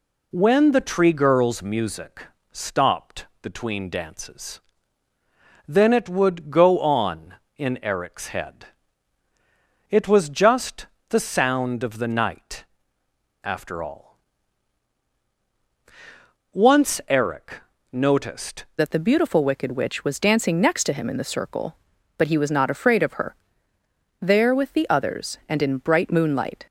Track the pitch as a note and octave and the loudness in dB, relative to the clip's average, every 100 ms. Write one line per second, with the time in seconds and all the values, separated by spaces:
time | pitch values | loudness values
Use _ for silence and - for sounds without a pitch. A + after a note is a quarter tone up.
0 | _ _ _ F3+ G#3 C4 D4+ C4 - - | _ _ _ 2 4 6 4 4 0 2
1 | E3+ D3+ C#3 C3 A#2+ A2+ F#2+ A2 A2 - | 2 4 4 4 2 -2 -6 -4 -4 -8
2 | D#2+ - - _ _ - - - C3+ F2 | -14 -16 -20 _ _ -14 -6 0 0 0
3 | _ - - _ G#2 - A#2 G2+ F#2+ F2+ | _ -18 -18 _ -14 -8 -6 -6 -6 -8
4 | D#2+ - - - - - _ _ _ _ | -8 -14 -18 -16 -16 -16 _ _ _ _
5 | _ _ _ _ _ _ - E3 A3 A#3+ | _ _ _ _ _ _ 0 4 4 4
6 | - F3+ G3 E3+ D3 D3 F3+ F#3 D3+ C3+ | 0 0 0 0 -2 6 6 6 0 0
7 | G2+ D#2+ D#2+ - _ - C#3 B2+ G#2+ F#2+ | 0 -4 -14 -20 _ -8 -6 -4 -4 -6
8 | F2 - - G2 D2+ _ - _ _ _ | -8 -14 -8 -8 -8 _ -20 _ _ _
9 | _ _ _ _ _ _ _ _ _ G#3+ | _ _ _ _ _ _ _ _ _ 0
10 | G3 G#3 D3+ C#3 G3+ B3+ - - - _ | 4 2 2 2 4 4 -4 -14 -20 _
11 | _ A3+ - - C3 B2+ B2+ B2 A#2+ G#2 | _ -4 -2 -2 0 0 -4 -4 -6 -6
12 | A#2+ A#2 G#2+ - _ - _ _ _ _ | -4 -2 -2 -4 _ -18 _ _ _ _
13 | _ _ _ _ G2+ F#2 - E2+ D#2 - | _ _ _ _ -10 -10 -10 -10 -10 -12
14 | _ _ _ _ _ _ _ _ _ _ | _ _ _ _ _ _ _ _ _ _
15 | _ _ _ _ _ _ _ _ _ - | _ _ _ _ _ _ _ _ _ -20
16 | - - _ _ _ F3+ A#3 C#4+ C#4 - | -20 -20 _ _ _ 4 6 6 4 -4
17 | - C3+ G2+ C#2+ - - _ _ _ B2+ | 0 0 0 -6 -16 -20 _ _ _ -2
18 | C#3 C#3 A#2+ - - - - - D3+ D#3+ | 0 0 -2 -12 -14 -14 -12 -4 -2 -2
19 | E3+ D4+ D#4 E3+ C#3 C3+ B2+ B2 A#2+ - | 0 0 2 0 0 -2 -6 -4 -4 -4
20 | D3+ C#3 G3+ A3 - E3 B3+ - - C#3+ | -6 -2 0 2 0 0 0 0 -4 -4
21 | - B2 - - - - - - _ _ | -6 -8 -6 -6 -6 -8 -8 -12 _ _
22 | _ - D3+ D#3 D3 D3 C3+ C#3 B3 A3+ | _ -2 0 0 0 0 0 2 2 2
23 | D#3+ - - _ _ _ _ _ _ _ | 0 -4 -10 _ _ _ _ _ _ _
24 | _ _ F3 G#3 A#3+ C4 C#4 D#4 D#4+ C#3+ | _ _ 2 2 4 0 0 -2 0 0
25 | - - - - - D3+ C#3+ C3 - D#3+ | -2 -8 -12 -14 -6 -2 -2 -2 0 0
26 | D3 E3 D#3+ C#3 - - - | 2 0 0 -2 -4 -10 -20